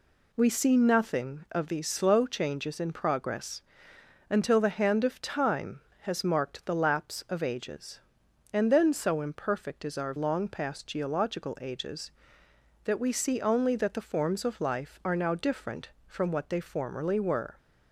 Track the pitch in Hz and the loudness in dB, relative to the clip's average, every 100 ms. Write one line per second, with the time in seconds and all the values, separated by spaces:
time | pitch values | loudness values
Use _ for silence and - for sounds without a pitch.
0 | _ _ _ - 240 - 269 254 233 226 | _ _ _ 2 2 4 4 6 8 6
1 | 226 131 131 147 165 175 156 160 156 - | 4 -4 -4 -12 -6 -4 -2 -4 -4 0
2 | 190 214 247 - 151 143 151 - 170 - | 4 4 4 -2 -4 -2 -6 -4 -6 -2
3 | 170 135 127 107 - - _ - - - | -2 0 -2 -6 -8 -14 _ -20 -20 -20
4 | - _ _ 208 220 220 208 - 202 214 | -20 _ _ 0 4 4 4 2 2 4
5 | 247 - - 285 262 151 104 131 _ _ | 0 -2 -8 0 0 0 -4 -12 _ _
6 | - 180 180 160 139 - - 165 156 147 | -6 -2 2 0 0 -6 -4 0 2 2
7 | - - - 175 147 123 - 71 - - | -2 -14 -8 -4 -2 -4 -8 -14 -16 -20
8 | _ _ _ _ _ 208 220 285 330 285 | _ _ _ _ _ 0 6 6 6 2
9 | 190 156 147 - - 208 - - 151 143 | 0 0 -2 -6 -4 -4 -6 -10 -8 -6
10 | 139 139 151 165 202 - 143 143 - 156 | -6 -2 0 0 -2 -4 -6 -6 -8 -6
11 | 139 160 220 165 147 - 131 127 - 156 | -2 0 -2 -2 -8 -8 -8 -8 -8 -10
12 | - _ _ - _ _ _ _ - 214 | -12 _ _ -20 _ _ _ _ -4 -2
13 | 254 233 - 254 214 233 254 240 202 220 | 0 -2 -2 0 2 2 2 0 0 -2
14 | - 170 151 196 247 - 147 123 143 - | -4 0 0 0 -4 -2 -2 -2 -6 -8
15 | 185 175 170 170 285 254 - - - _ | -2 0 0 0 -2 -2 -6 -10 -12 _
16 | - - 180 156 - 175 - 156 127 131 | -16 -4 0 0 -2 -4 -4 -6 -4 -4
17 | 160 208 190 131 - - _ _ _ | -2 0 0 0 -2 -12 _ _ _